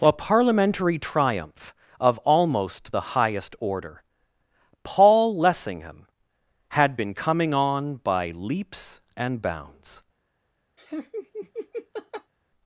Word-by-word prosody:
A 155 - +8
parliamentary 200 -5 +2
triumph 120 - -3 0.2
of 125 -2 +3
almost 150 - 0
the - - -4
highest 105 -3 -1
order. 90 -5 -8 0.8
Paul 215 +2 +6
Lessingham 90 - -2 0.6
had 140 -3 +2
been 105 -4 -6
coming 160 - -1
on 140 +1 -1
by 90 -6 -2
leaps 140 - -9 0.2
and 125 0 -5
bounds. - - -10
140 Hz, 85 wpm, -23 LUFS, -, 0.8 s, A